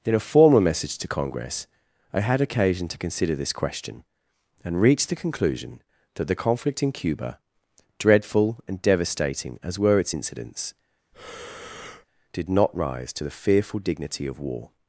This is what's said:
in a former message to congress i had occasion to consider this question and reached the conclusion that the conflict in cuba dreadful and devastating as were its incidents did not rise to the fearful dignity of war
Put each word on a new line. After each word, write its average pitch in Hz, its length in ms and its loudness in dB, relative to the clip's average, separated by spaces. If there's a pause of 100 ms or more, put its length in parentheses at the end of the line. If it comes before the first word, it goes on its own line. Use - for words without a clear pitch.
in 113 120 2
a 110 40 2
former 147 400 8
message - 380 0
to 87 100 -8
congress 64 600 -8 (460)
i 98 80 0
had 123 180 0
occasion 95 480 0
to - 100 -12
consider 85 360 -2
this 69 180 -6
question - 520 -6 (600)
and 87 160 -2
reached 135 300 4
the 180 60 -2
conclusion 65 680 -4 (320)
that 82 120 -4
the - 160 -2
conflict 120 400 0
in 139 100 0
cuba 67 460 -6 (600)
dreadful 107 720 4
and 95 120 -6
devastating 80 800 0
as 90 180 -8
were 104 200 4
its 85 160 -2
incidents 64 600 -10 (1600)
did 82 160 -6
not 95 260 4
rise 67 380 -4
to - 120 -8
the 71 120 -8
fearful 101 440 2
dignity 73 440 -4
of 67 160 -8
war 62 300 -8 (180)